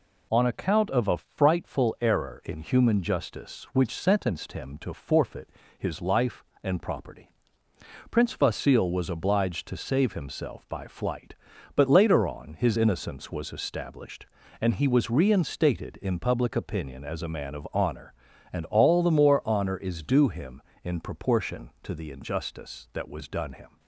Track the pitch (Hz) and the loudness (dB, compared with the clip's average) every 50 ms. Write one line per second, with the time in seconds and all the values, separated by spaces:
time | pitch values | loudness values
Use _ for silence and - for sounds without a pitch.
0 | _ _ _ _ _ _ 113 120 123 123 - - - - 208 220 214 - 139 131 | _ _ _ _ _ _ 2 4 4 2 0 -2 -2 2 2 2 2 2 0 0
1 | 107 98 90 85 _ _ _ - 143 151 170 175 - _ - 143 127 113 - _ | 2 2 0 0 _ _ _ 4 4 4 4 2 -2 _ 0 2 2 2 0 _
2 | 120 113 107 82 71 65 64 - _ - 90 78 78 - 127 127 123 117 107 101 | 0 2 2 2 0 -6 -10 -12 _ -8 -8 -8 -4 2 4 4 6 6 4 2
3 | 85 92 95 85 - - - - - - - - - - _ 131 131 - - - | 2 0 -2 -2 -2 -8 -12 -14 -14 -14 -16 -18 -20 -2 _ 0 0 2 -2 -2
4 | - 180 208 208 - 123 90 - - - - 82 71 69 73 - - 87 80 - | 2 2 2 2 2 -2 -4 -4 -8 -10 -10 -10 -8 -8 -12 -8 -8 -8 -10 -10
5 | _ - 156 156 139 - - - - _ _ - _ - _ _ - 92 80 - | _ 2 2 2 2 2 -4 -14 -14 _ _ -20 _ -20 _ _ -4 -4 -4 -2
6 | 87 90 98 113 127 123 - - _ _ _ _ - 98 92 82 - - 78 65 | -2 0 2 2 2 0 -4 -10 _ _ _ _ -6 -4 -4 -4 -4 -6 -8 -8
7 | - - 50 - - _ _ _ _ _ _ _ _ _ _ _ - - - - | -10 -16 -20 -20 -20 _ _ _ _ _ _ _ _ _ _ _ -20 -20 -20 -20
8 | - - - 233 240 - - - 151 120 107 - - 143 131 117 95 90 90 92 | -20 -2 2 2 2 2 2 2 2 2 2 2 2 4 4 4 4 2 0 -2
9 | 87 85 87 82 87 98 101 101 98 95 85 - - - 95 - - - 135 135 | -2 -2 -4 -2 0 2 2 2 2 0 -2 -6 -8 -8 -10 -10 -6 -2 0 0
10 | 139 117 - 82 71 69 - - - 62 57 - _ _ - 71 71 69 - - | 0 0 -2 -6 -8 -8 -8 -8 -8 -10 -10 -14 _ _ -10 -10 -10 -14 -10 -6
11 | 107 95 76 65 - _ - _ _ - - - - - - - 139 135 139 180 | -4 -4 -4 -6 -12 _ -20 _ _ -20 -20 -20 -20 -4 0 0 4 6 6 6
12 | 214 220 185 123 98 76 62 57 65 71 78 - 123 120 101 113 113 113 92 - | 6 6 4 4 4 0 -2 -6 -12 -16 -6 0 0 2 2 4 2 2 2 0
13 | - 87 69 69 - - - 76 76 - - - - - - 78 67 67 65 64 | -4 -8 -8 -10 -10 -8 -8 -8 -6 -8 -8 -10 -10 -8 -8 -8 -8 -8 -12 -14
14 | - - - - - _ _ _ _ - - - - 120 107 92 143 135 123 123 | -14 -14 -16 -18 -20 _ _ _ _ -20 -8 -2 0 0 0 2 0 4 4 2
15 | - - 113 139 185 208 214 190 165 - - - - 151 117 - - 65 - - | 2 2 2 2 4 4 4 2 0 -2 -2 2 2 2 2 0 -6 -12 -12 -6
16 | - 95 92 85 - 123 123 120 123 117 - 117 - - - 98 78 67 64 65 | -4 -4 -2 0 0 0 0 0 0 0 -2 -4 -4 -2 -4 -4 -4 -4 -8 -10
17 | 71 73 82 80 85 80 80 78 71 69 73 73 76 - - 98 98 82 71 - | -8 -6 -6 -6 -4 -6 -6 -6 -6 -6 -8 -8 -10 -4 -2 0 0 0 -2 -6
18 | - - _ _ _ _ _ - _ - - 87 80 - - 110 120 151 175 175 | -14 -20 _ _ _ _ _ -20 _ -8 -8 -6 -6 0 2 4 4 6 4 4
19 | 170 170 160 151 147 143 143 135 - 110 110 101 98 95 95 92 95 95 87 82 | 2 2 4 6 6 6 4 2 2 0 0 0 0 -2 -4 -4 -4 -4 -6 -6
20 | 73 - 127 143 147 113 85 78 73 65 65 67 _ _ _ _ _ 87 90 82 | -2 2 4 4 4 4 0 -6 -10 -10 -12 -16 _ _ _ _ _ -4 -4 -4
21 | - - 82 _ - - 120 110 - - - - 58 - _ _ - - 90 76 | -4 -8 -10 _ 0 0 0 0 0 -4 -10 -10 -12 -16 _ _ -8 -8 -8 -6
22 | 80 76 67 67 - - 101 95 - - _ - 55 - - - - _ _ - | -6 -10 -10 -12 -8 -4 -4 -4 -4 -6 _ -14 -14 -14 -16 -18 -20 _ _ -8
23 | 73 78 73 78 76 - - 85 80 73 - - - - _ _ _ | -8 -6 -10 -12 -10 -6 -6 -6 -6 -6 -10 -16 -18 -20 _ _ _